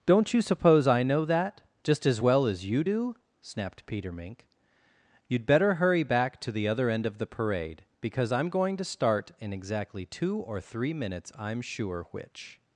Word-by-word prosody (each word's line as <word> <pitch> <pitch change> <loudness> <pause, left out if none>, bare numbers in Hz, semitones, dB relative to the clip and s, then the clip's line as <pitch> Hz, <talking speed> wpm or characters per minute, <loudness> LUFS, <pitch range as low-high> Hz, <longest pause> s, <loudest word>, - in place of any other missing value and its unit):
"Don't 210 +6 +6
you 240 - +5
suppose 165 -7 +6
I 125 -1 +6
know 140 +4 +2
that, 170 +5 0 0.2
just 150 -1 +1
as 125 -6 +3
well 125 +3 +5
as 95 -3 -3
you 125 +10 +1
do?" 225 +7 -1 0.3
snapped 100 -5 -9
Peter 100 -4 -7
Mink. 85 0 -14 0.8
"You'd 120 -3 -2
better 195 +8 +6
hurry 180 -1 +4
back 125 -1 +1
to 120 - -5
the 105 -1 -2
other 120 +3 +1
end 110 0 -1
of 105 -1 -7
the - - -4
parade, 90 -8 -4 0.2
because 120 +1 -2
I'm 125 +8 +1
going 190 +1 0
to 190 - -5
start 110 - 0
in 105 -3 -8
exactly 100 0 -6
two 180 - -3
or 105 - -7
three 125 - -4
minutes 95 - -7
I'm 110 +3 -6
sure 95 -8 -6
which." - - -13
125 Hz, 190 wpm, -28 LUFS, 105-165 Hz, 0.8 s, Don't